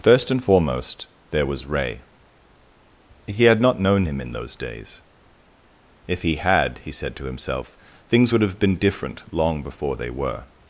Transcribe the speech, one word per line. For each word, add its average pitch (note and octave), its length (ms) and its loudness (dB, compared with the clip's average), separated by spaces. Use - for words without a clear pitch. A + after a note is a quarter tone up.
First B2 300 4
and C3 120 0
foremost, D2+ 680 0
there D2+ 140 0
was C2+ 200 -6
Ray: C2+ 360 -4
he G#2+ 160 0
had A2+ 160 6
not B2 220 2
known G2 240 4
him C#2+ 180 -4
in B1 100 -10
those A#1 240 -10
days; A1 460 -10
if F2+ 140 -4
he E2 140 0
had, C#2+ 480 0
he D#2 80 -10
said - 240 -8
to C#2 100 -12
himself, C2 480 -6
things A#2+ 240 4
would A2+ 120 4
have F#2+ 180 0
been G2 160 2
different - 560 -2
long D#2+ 320 0
before C#2 320 -6
they A#1+ 140 -8
were. B1 340 -6